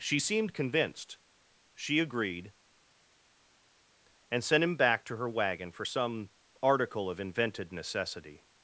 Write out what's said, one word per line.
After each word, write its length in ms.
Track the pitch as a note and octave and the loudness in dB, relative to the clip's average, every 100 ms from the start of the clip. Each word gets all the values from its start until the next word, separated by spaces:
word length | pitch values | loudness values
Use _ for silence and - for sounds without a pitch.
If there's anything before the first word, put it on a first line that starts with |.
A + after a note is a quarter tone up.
She 180 | - D3 | 0 0
seemed 360 | - G#3+ G#3+ | 2 0 0
convinced. 640 | - C3 D3+ G#2+ - - - _ _ _ _ _ | -2 0 2 0 -4 -16 -18 _ _ _ _ _
She 240 | - - D3+ | -12 0 2
agreed, 560 | D#3+ B2 G2+ F2 G2+ _ _ _ _ _ _ _ _ _ _ _ _ _ _ _ _ _ _ | 2 0 -2 -4 -12 _ _ _ _ _ _ _ _ _ _ _ _ _ _ _ _ _ _
and 140 | B2 | -2
sent 180 | A2+ D#3 | 4 4
him 140 | E3+ D#3 | 4 4
back 280 | B2+ A2+ - | 4 4 -2
to 100 | A2+ | -4
her 120 | A#2+ | -2
wagon 440 | A2+ G2 F2 F2 | 0 0 0 -6
for 120 | - | -8
some 480 | G#2 C3+ A#2+ A2+ G2+ _ _ _ | -4 -2 -2 -2 -10 _ _ _
article 480 | C3 C3+ B2 A2 F#2+ | 4 4 2 -2 -4
of 120 | F2+ | -4
invented 500 | G2 F2 A#2 - F2 | -4 0 -2 -2 -8
necessity. 760 | F2+ D#2+ G#2 F#2 - D2+ C#2+ _ _ | -8 -6 -4 -4 -8 -14 -20 _ _